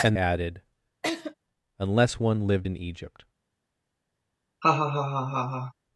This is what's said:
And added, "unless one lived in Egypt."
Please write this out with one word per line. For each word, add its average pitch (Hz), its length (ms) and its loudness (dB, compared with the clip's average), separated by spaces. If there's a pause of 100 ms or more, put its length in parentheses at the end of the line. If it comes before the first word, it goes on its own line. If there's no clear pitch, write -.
And 110 140 4
added, 87 480 0 (1160)
"unless 107 400 2
one 110 260 2
lived 98 220 2
in 95 100 -2
Egypt." - 520 -12 (2750)